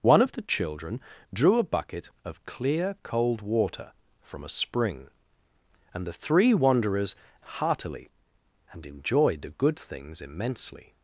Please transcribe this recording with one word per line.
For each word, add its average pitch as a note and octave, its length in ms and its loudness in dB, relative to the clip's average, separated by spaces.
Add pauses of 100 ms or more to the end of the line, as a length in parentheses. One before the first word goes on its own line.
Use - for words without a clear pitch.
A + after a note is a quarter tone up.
One C#3 200 8
of C4 100 2
the B3 100 -8
children E2 580 -4 (340)
drew D#3 240 4
a A#3+ 60 2
bucket E2+ 460 -4 (160)
of E2 200 -10
clear, E3 580 -2
cold A#2+ 380 0
water G#2 500 0 (300)
from - 220 -14
a D2+ 60 -10
spring F2 580 -2 (840)
and F#2 140 -6
the E2+ 60 -6
three G#3 400 4
wanderers A2+ 640 2 (300)
heartily E2+ 680 -4 (640)
and D#2+ 120 -12
enjoyed D#2+ 560 0
the C#2+ 80 -10
good D3 300 0
things D2 420 -10
immensely. E2+ 720 -6 (100)